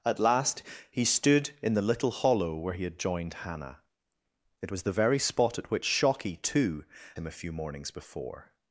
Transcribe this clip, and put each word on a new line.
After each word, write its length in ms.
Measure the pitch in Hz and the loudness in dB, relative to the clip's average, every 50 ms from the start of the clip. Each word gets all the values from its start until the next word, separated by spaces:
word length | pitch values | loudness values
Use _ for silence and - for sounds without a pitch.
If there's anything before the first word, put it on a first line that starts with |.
| _ | _
At 160 | 117 110 - | 0 0 4
last 440 | 107 117 123 127 139 - - - - - - - - _ | 4 4 4 4 2 0 -4 -4 -12 -16 -18 -18 -20 _
he 160 | _ 127 120 | _ 0 2
stood 460 | - - - - 143 143 147 143 - - _ | 2 2 4 6 6 6 6 4 -2 -10 _
in 120 | - 113 110 | -2 2 2
the 80 | 104 | 2
little 280 | 98 107 117 113 - 123 | 2 2 0 2 0 -2
hollow 460 | - - - 131 127 104 87 82 80 | 0 2 2 4 4 4 2 -2 -2
where 180 | 80 82 92 90 | -4 -4 -4 -4
he 120 | 90 92 | -4 -4
had 120 | 87 85 | -6 -6
joined 480 | - - 95 90 87 85 85 - - - | -4 -2 -2 -2 -2 -4 -6 -8 -8 -8
Hannah. 360 | 92 82 78 73 65 64 - _ _ _ _ _ _ _ _ _ _ _ _ _ _ _ _ | -8 -8 -8 -10 -12 -14 -18 _ _ _ _ _ _ _ _ _ _ _ _ _ _ _ _
It 120 | - - | -10 -8
was 120 | 98 90 - | -8 -4 -2
the 140 | 101 90 | 0 2
very 220 | 107 107 117 139 139 | 4 4 4 4 2
spot 400 | - - - - 123 113 - - | 0 0 2 2 2 2 2 -6
at 120 | - - | -4 -2
which 140 | 110 104 - | -2 -2 0
Shocky, 520 | - - - - 135 131 - - 101 85 | -2 0 2 2 2 2 0 -6 -8 -8
too, 480 | - - - - 147 135 92 80 76 69 _ - - - - - | -4 -6 0 0 2 2 2 -2 -4 -10 _ -20 -20 -20 -14 -12
him 140 | 87 82 | -10 -10
a 100 | 80 - | -8 -10
few 140 | - - 85 | -8 -10 -8
mornings 400 | 82 80 78 76 73 71 71 - | -6 -6 -6 -8 -8 -8 -10 -10
before. 600 | - - - - - 76 67 62 - - - _ _ _ _ _ | -12 -12 -16 -12 -10 -10 -8 -8 -10 -14 -18 _ _ _ _ _